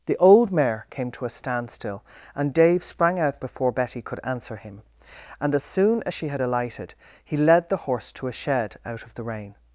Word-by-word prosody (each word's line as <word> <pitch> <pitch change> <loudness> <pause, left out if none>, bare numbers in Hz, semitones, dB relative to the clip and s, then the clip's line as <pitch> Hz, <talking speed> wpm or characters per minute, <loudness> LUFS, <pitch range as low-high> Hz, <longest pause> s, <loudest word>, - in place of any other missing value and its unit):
The - - 0
old 200 +4 +8
mare 125 - 0
came 125 -2 -6
to 125 - -9
a - - -3
standstill, 120 -5 -5 0.3
and 145 -1 -2
Dave 170 +3 +5
sprang 170 +1 +1
out 145 -4 -1
before 130 0 -2
Betty 125 -1 -3
could - - -9
answer 125 -3 -5
him. 105 -1 -16 0.6
And 145 +1 -1
as 145 -1 +1
soon 210 +8 +2
as 180 - -3
she 160 - -2
had 140 -2 -4
alighted 120 -2 -3 0.3
he 150 - -5
led 165 +3 +5
the 195 -3 -2
horse 125 -3 -2
to 130 - -5
a - - -5
shed 120 -5 -1
out 115 -1 -9
of 115 - -22
the 115 - -10
rain. 105 -3 -9
130 Hz, 210 wpm, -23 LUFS, 120-165 Hz, 0.6 s, old